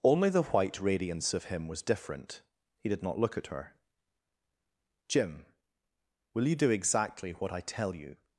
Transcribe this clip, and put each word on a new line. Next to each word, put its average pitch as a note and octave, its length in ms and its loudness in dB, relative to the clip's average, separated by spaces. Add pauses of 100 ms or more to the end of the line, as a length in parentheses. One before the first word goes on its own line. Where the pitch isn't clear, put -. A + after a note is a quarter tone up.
Only F3 280 6
the F#3 100 4
white G2 400 2
radiance F#2 540 0
of F2+ 100 -4
him E2 220 -4
was D#2+ 160 -8
different. - 580 -4 (380)
He G#2+ 100 -4
did F#2+ 140 -2
not F#2 160 -2
look A2+ 180 0
at - 120 -6
her. - 280 -10 (1300)
"Jim, E2 360 0 (880)
will A#2+ 140 2
you E3 80 2
do C#3+ 140 4
exactly G#2 640 0
what F2 200 -6
I F2+ 80 -6
tell G2 340 -4
you?" C#2+ 220 -12 (240)